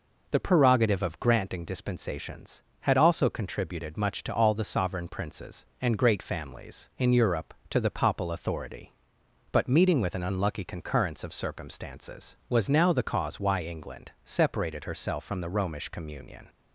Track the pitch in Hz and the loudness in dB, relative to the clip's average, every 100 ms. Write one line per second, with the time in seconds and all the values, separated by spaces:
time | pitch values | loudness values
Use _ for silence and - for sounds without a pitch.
0 | _ _ _ 135 - 175 135 127 110 95 | _ _ _ -2 4 6 8 6 4 2
1 | 92 - 120 113 95 87 82 92 - 90 | 0 0 2 2 0 -4 -4 -6 -4 -6
2 | - 71 - - - - _ _ - 131 | -4 -6 -6 -10 -12 -16 _ _ 2 6
3 | 160 165 135 - 101 - 87 87 78 78 | 6 6 0 0 -4 -4 -2 -4 -6 -2
4 | 104 - - - 110 104 107 113 92 92 | -2 -2 -4 2 2 2 0 0 0 -2
5 | 85 - 80 - 55 - - _ 123 107 | -6 -6 -8 -8 -12 -12 -16 _ 0 4
6 | 123 104 - 87 71 64 71 - - _ | 4 2 -2 -6 -6 -12 -12 -12 -12 _
7 | 127 123 110 80 - - - 127 104 - | 4 4 4 2 -2 -16 -4 -2 0 2
8 | 117 - 87 85 - 80 65 - - _ | 0 2 -4 -4 -4 -4 -6 -12 -16 _
9 | _ _ _ _ _ 120 113 143 185 151 | _ _ _ _ _ 0 4 4 6 4
10 | 92 92 92 95 101 - 92 90 - 131 | 2 0 -2 0 0 -2 -8 -8 -2 0
11 | 90 78 85 - 82 76 73 - 71 65 | 0 -4 -6 -4 -4 -6 -10 -8 -8 -10
12 | - - - - _ 120 104 147 180 139 | -12 -10 -14 -16 _ 0 2 2 4 2
13 | - 98 76 - 98 95 82 80 71 - | 0 -2 -2 -2 0 0 -2 -8 -10 -12
14 | - _ - - 156 - 85 76 - 82 | -16 _ -4 2 2 2 -2 -4 -6 -2
15 | - 78 - 95 85 101 90 76 - - | -2 -2 -4 -4 -2 -2 -2 -4 -6 -6
16 | 78 73 60 - - _ _ | -8 -10 -12 -18 -20 _ _